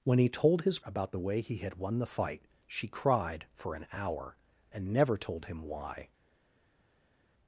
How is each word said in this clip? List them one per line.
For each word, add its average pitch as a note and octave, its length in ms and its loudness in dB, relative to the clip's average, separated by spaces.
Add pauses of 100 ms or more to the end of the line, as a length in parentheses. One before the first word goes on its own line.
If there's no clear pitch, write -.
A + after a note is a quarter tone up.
When B2 140 6
he B2 120 8
told D#3+ 340 4
his F#3+ 220 2
about G2+ 260 -4
the F#2+ 80 -6
way G2 220 0
he A2 160 -6
had F2 220 -8
won G2+ 200 -2
the B2 80 -2
fight D#2+ 360 -4 (220)
she - 220 -8
cried G2 680 0
for E2 220 -6
an D#2 160 -10
hour, D#2 460 -6 (360)
and G2 200 -6
never B2+ 240 4
told E2 300 -6
him E2 180 -8
why. D2 420 -8 (1400)